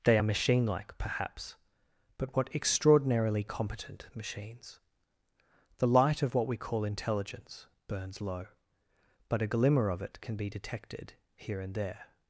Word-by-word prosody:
They 115 -2 +8
are 105 - +5
machine 120 +4 +3
like, 105 -5 -4
perhaps, - - -6 0.6
but 130 0 -6
what 130 -1 0
extraordinarily 130 -8 +5
competent 110 0 -7
machines! 110 +1 -10 1.0
The 125 - +3
light 130 +5 +5
of 135 -2 0
what 120 -3 +3
we 125 -3 -2
call 110 -1 -3
intelligence 105 -1 -5 0.2
burns 95 -1 -7
low, 95 -2 -6 0.8
but 115 - 0
a 110 - +1
glimmer 120 0 +4
of 90 0 -3
it 100 - -10
can 110 - -6
be 105 -1 -4
detected 100 +1 -10 0.2
here 100 -3 -7
and 95 0 -8
there. 100 -4 -5
110 Hz, 145 wpm, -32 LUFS, 100-125 Hz, 1.0 s, They